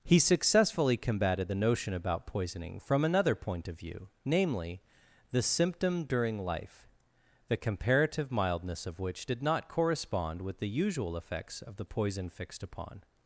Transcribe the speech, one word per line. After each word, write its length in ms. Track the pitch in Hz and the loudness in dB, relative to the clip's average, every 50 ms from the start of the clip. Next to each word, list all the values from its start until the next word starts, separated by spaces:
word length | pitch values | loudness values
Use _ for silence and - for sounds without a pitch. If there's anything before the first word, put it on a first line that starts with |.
| _ | _
He 160 | - 170 175 | 6 6 6
successfully 760 | - - 180 170 - - - 214 220 - - - 151 131 123 | 8 6 4 4 4 6 6 6 6 6 2 2 4 4 4
combated 520 | - - 127 110 98 101 92 92 92 92 | 2 2 -2 0 2 2 2 2 2 0
the 80 | 87 98 | -2 0
notion 380 | 98 104 117 120 - - 110 95 | 2 4 4 2 2 0 -4 -4
about 320 | 87 85 92 85 85 - | -2 0 0 -2 -2 -4
poisoning 540 | - - 104 92 87 - 85 82 85 92 98 | -6 -4 -4 -4 -4 -4 -8 -8 -8 -10 -12
from 260 | - - 139 143 151 | -2 0 2 2 4
another 300 | 160 170 190 196 165 107 | 4 4 4 4 2 0
point 320 | - - 107 92 85 - | 0 -2 -4 -4 -4 -4
of 100 | - 82 | -8 -10
view, 300 | - 82 82 82 - - - _ _ _ | -8 -10 -10 -10 -10 -14 -16 _ _ _
namely, 560 | 135 156 185 196 170 127 90 82 85 87 95 _ _ _ _ _ _ _ _ _ _ | 0 2 2 2 2 0 -2 -4 -6 -8 -10 _ _ _ _ _ _ _ _ _ _
the 100 | - 127 | 0 0
symptom 640 | 117 - - - 170 185 175 - 185 185 180 175 160 | 0 0 2 2 2 0 2 0 0 0 0 -2 -2
during 340 | 131 135 123 117 113 110 104 | -2 0 0 0 0 -2 -2
life, 480 | 95 90 82 - - - - - - - _ _ _ _ _ _ _ _ _ _ _ | -2 -4 -4 -4 -6 -10 -18 -20 -20 -20 _ _ _ _ _ _ _ _ _ _ _
the 100 | _ 117 | _ -4
comparative 720 | - - 117 104 - - 113 127 139 156 151 - - 147 127 | -2 0 -4 -4 -2 2 2 4 4 4 2 0 -6 -4 -2
mildness 560 | 127 107 95 92 87 85 90 90 85 - - | 0 0 2 2 2 0 -2 -6 -6 -6 -8
of 120 | 95 82 90 | -10 -6 -4
which 280 | 95 92 90 - - | -6 -6 -6 -6 -6
did 180 | - 123 120 | -6 -6 -2
not 260 | 135 151 160 131 - - | 0 -2 -2 -2 -4 -4
correspond 720 | - 170 165 165 165 - - - - 92 85 80 80 87 | -2 0 0 0 0 -2 -4 -4 -2 -2 -2 -2 -4 -4
with 180 | 92 95 92 - | -6 -6 -6 -4
the 100 | 110 101 | -6 -4
usual 480 | 104 143 190 214 175 151 104 85 85 | -2 0 -2 0 -2 -2 -4 -2 -4
effects 440 | 82 - - 90 82 - - - - | -6 -6 -6 -8 -8 -6 -10 -14 -14
of 160 | - - 101 | -12 -12 -10
the 80 | 98 92 | -10 -10
poison 440 | _ - 117 104 101 95 98 90 87 | _ -2 -2 0 0 -2 -4 -6 -8
fixed 340 | - - 90 - - - | -8 -10 -12 -12 -10 -12
upon. 400 | - - - 90 82 - - 95 - _ _ _ _ | -12 -12 -10 -10 -10 -10 -12 -18 -20 _ _ _ _